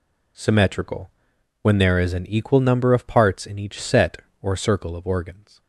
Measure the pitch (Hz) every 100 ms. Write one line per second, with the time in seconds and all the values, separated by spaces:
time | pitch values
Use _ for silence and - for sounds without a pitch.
0 | _ _ _ _ - 107 95 - 85 98
1 | 92 _ _ _ _ _ 107 101 95 90
2 | 90 92 90 110 - 135 127 127 127 123
3 | - 120 104 - - 101 101 - - 123
4 | 85 - _ _ 98 95 - 101 87 87
5 | 90 92 87 95 _ _